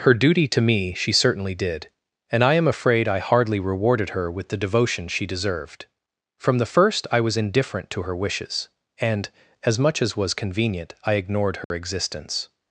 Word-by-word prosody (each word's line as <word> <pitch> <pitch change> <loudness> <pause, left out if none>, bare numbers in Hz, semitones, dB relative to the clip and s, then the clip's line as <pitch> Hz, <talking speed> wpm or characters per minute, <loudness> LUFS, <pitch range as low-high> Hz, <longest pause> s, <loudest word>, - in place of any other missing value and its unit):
Her 130 - +7
duty 155 +7 +4
to 125 0 +2
me 100 -6 +2
she 110 - -1
certainly 100 -3 +3
did, 90 - -5 0.4
and 115 +1 +3
I 130 +5 +6
am 165 -2 +4
afraid 115 -4 +2
I 95 -2 0
hardly 115 -1 +2
rewarded 100 +3 0
her 90 -2 -4
with 95 +2 -9
the 105 - -4
devotion 105 -3 0
she 100 +3 -2
deserved. 95 +2 -5 0.5
From 135 -2 +2
the 120 - +2
first, 180 - +3
I 120 - +4
was 115 -1 0
indifferent 115 +5 -1
to 105 - -4
her 90 0 -6
wishes, 100 +1 -3 0.3
and, 110 -4 -1 0.3
as 120 -2 +1
much 150 +3 +2
as 110 -6 -1
was 95 -4 0
convenient, 100 -4 -3
I 110 - +1
ignored 100 -2 -1
her 85 - -7
existence. 90 +1 -4
105 Hz, 185 wpm, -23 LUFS, 95-120 Hz, 0.5 s, Her